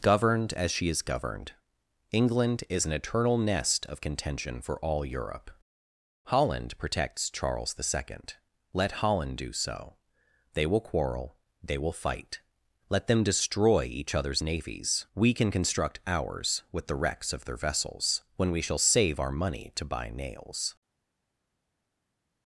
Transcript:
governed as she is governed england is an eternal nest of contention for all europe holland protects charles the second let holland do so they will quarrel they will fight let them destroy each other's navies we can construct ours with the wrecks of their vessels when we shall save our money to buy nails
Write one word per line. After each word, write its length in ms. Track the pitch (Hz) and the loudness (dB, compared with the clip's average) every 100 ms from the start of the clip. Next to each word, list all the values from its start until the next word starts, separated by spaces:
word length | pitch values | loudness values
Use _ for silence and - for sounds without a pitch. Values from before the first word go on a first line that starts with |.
governed 500 | 104 101 113 113 113 | 6 6 6 2 0
as 180 | - 90 | 0 0
she 180 | - 85 | 2 0
is 140 | 78 | 0
governed 480 | - 62 64 50 50 - _ _ _ _ _ | -2 -4 -4 -6 -10 -16 _ _ _ _ _
england 520 | 107 123 120 120 120 - | 2 4 4 2 0 -2
is 180 | 92 82 | -2 0
an 40 | |
eternal 460 | 76 - 113 120 120 | -2 0 0 2 4
nest 480 | 104 87 - - | 2 2 0 -2
of 160 | - 73 | -4 -6
contention 580 | 78 71 73 69 65 60 | -4 -4 -4 -4 -6 -6
for 200 | - - | -6 -4
all 260 | 80 76 | 0 0
europe 460 | 69 62 52 - - - _ _ _ _ _ _ | -2 -4 -6 -8 -14 -20 _ _ _ _ _ _
holland 500 | - 127 143 64 58 - | 2 4 4 2 -4 -6
protects 520 | 82 - 65 - - | -4 -2 -2 -2 -6
charles 460 | - 67 60 58 | -2 -2 0 -4
the 80 | - | -4
second 500 | - 71 - - - - _ _ _ | -2 -2 -4 -12 -12 -18 _ _ _
let 200 | 90 98 | 0 0
holland 440 | - 107 98 69 64 | 2 2 2 0 -4
do 160 | 64 | -6
so 440 | - - 53 - _ _ _ _ _ _ | -4 -4 -6 -10 _ _ _ _ _ _
they 120 | 82 | 0
will 160 | 78 107 | 2 2
quarrel 540 | - 85 67 62 64 - _ _ | 2 0 0 -2 -6 -14 _ _
they 160 | - 69 | -4 -2
will 140 | 78 | -2
fight 480 | - 71 - - - _ _ _ _ _ | 0 -2 -2 -8 -14 _ _ _ _ _
let 180 | 98 - | 0 4
them 160 | 113 | 4
destroy 600 | 101 92 - - 110 95 | 4 2 0 4 6 6
each 320 | 62 62 - | 2 -4 -2
other's 260 | 78 69 65 | 0 0 0
navies 680 | 80 82 65 50 - - - 95 | 0 -2 -4 -8 -4 -4 -4 2
we 180 | 117 | 4
can 180 | 117 110 | 4 2
construct 480 | 92 87 - 76 - - | 2 0 0 -2 -4 -2
ours 540 | 87 55 50 - - _ | -2 -2 -6 -6 -6 _
with 160 | 85 - | -8 -4
the 80 | 69 | 0
wrecks 380 | 73 - - | 0 -2 -8
of 100 | 69 | -6
their 140 | - 60 | -6 -4
vessels 680 | 76 71 - - - - _ - | -2 -2 -4 -4 -2 -2 _ -2
when 140 | 92 | 0
we 100 | 85 | 0
shall 160 | - 73 | 0 2
save 420 | - 123 92 71 | 4 4 4 2
our 120 | 67 | -2
money 420 | 69 92 62 - - | 0 -2 -4 -8 -10
to 80 | |
buy 240 | 73 65 57 | -6 -6 -6
nails 680 | 58 67 52 - - - - _ _ _ _ _ _ _ _ _ _ _ _ _ _ _ _ _ | -8 -8 -10 -12 -8 -8 -8 _ _ _ _ _ _ _ _ _ _ _ _ _ _ _ _ _